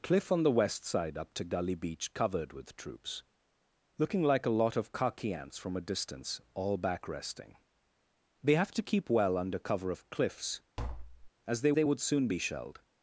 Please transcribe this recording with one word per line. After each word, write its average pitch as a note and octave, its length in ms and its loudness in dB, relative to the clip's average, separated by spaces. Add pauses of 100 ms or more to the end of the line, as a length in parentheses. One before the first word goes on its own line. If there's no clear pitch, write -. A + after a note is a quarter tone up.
Cliff - 300 2
on E3+ 100 4
the D#3 100 6
west A2+ 320 2
side D#2+ 320 -2
up D#2 200 -8
to - 80 -4
Gully F2+ 320 0
Beach E2 400 -6
covered F#2 380 0
with C2+ 220 -14
troops, - 480 -12 (760)
looking E3 240 2
like C3+ 240 4
a A#2 80 4
lot A2+ 200 4
of A2 160 -2
khaki A#2 400 -2
ants C#2+ 280 -8
from F#2 180 -4
a F2 100 -6
distance; - 540 -6 (140)
all G2 220 0
back F2+ 300 -2
resting. - 480 -10 (880)
They D3 120 6
have F3+ 160 0
to G#3+ 120 -2
keep - 280 0
well G2 260 4
under F#2 220 -2
cover F#2 320 -2
of - 180 -8
cliffs, - 520 -2 (840)
as A#2 160 -2
they D3 120 6
they D#3 100 4
would C#3+ 180 2
soon C#3 280 2
be F2 100 0
shelled. C2+ 420 -6 (220)